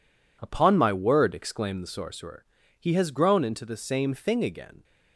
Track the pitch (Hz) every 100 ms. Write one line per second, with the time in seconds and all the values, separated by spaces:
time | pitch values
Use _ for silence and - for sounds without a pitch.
0 | _ _ _ _ - - 170 202 113 95
1 | 98 151 110 82 - - 101 95 90 -
2 | 82 - 85 - _ _ _ _ 175 170
3 | 175 127 175 202 117 110 113 110 - 135
4 | 139 135 - 233 139 80 60 - _ _
5 | _